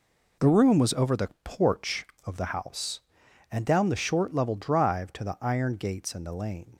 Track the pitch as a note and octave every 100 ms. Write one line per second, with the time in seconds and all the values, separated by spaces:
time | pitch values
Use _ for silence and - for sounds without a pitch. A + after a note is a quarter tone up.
0 | _ _ _ _ C#3 F3+ C4 F#3 A#2+ -
1 | C3 B2+ F#2+ _ - - E3 - - -
2 | - _ - F2+ F2+ F2 - - - -
3 | _ _ _ _ _ A#2 A2+ E3 G3+ B2+
4 | - E3 G3 D3 A#2+ G#2 - D#3 B2+ F2+
5 | F#2 - G2+ - A#2+ B2 B2+ A2 G2+ F#2+
6 | - F#2 E2+ F2 A2 F2 -